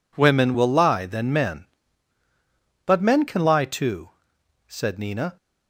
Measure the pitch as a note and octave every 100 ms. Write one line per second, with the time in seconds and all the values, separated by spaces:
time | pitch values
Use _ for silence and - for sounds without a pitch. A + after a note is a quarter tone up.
0 | _ - C#3+ C3+ B2+ B2+ B2 C#3 E3+ G#2+
1 | F#2 A2 A#2+ D3+ A2+ D#2+ - _ _ _
2 | _ _ _ _ _ _ _ _ - F#3
3 | G#3 C#4+ D4 F#3+ D#3+ D#3 C3+ - C3+ F2+
4 | D#2+ _ _ _ _ _ _ - A2+ F#2+
5 | G#2 G#2 E3+ F3 _ _